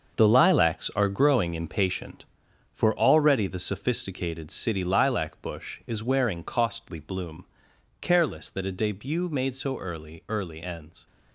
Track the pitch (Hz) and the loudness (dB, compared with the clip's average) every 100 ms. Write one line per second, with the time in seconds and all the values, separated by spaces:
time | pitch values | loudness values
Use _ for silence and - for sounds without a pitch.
0 | _ - 107 120 175 143 82 - - - | _ 4 6 8 6 6 4 2 -4 0
1 | 101 101 143 131 85 82 85 - 95 - | 0 4 2 4 0 -2 -4 0 0 0
2 | - - - _ _ _ _ _ 110 - | -10 -14 -20 _ _ _ _ _ 0 4
3 | 120 156 147 131 95 90 - 95 - 117 | 4 6 4 2 0 -2 -2 -2 -2 -2
4 | - 90 85 82 78 - - 98 87 92 | -6 -4 -4 -4 -6 -4 -2 -2 0 2
5 | 135 107 80 - 80 76 - - - 110 | 2 0 -4 -6 -8 -8 -12 -14 -6 -4
6 | 113 135 120 85 - - 117 - - 80 | 0 0 0 -2 -2 0 0 -2 -10 -10
7 | - 95 87 78 - _ _ _ _ _ | -6 -4 -4 -10 -18 _ _ _ _ _
8 | - 175 143 78 - - 92 92 107 101 | 0 2 2 -4 -8 -4 -4 -2 -2 -2
9 | 127 165 180 143 135 117 139 131 90 82 | -4 -4 -2 -2 -2 -2 -4 -4 -6 -8
10 | 78 80 - 107 90 80 87 85 80 - | -8 -14 -6 -4 -4 -6 -8 -8 -10 -18
11 | - _ _ | -20 _ _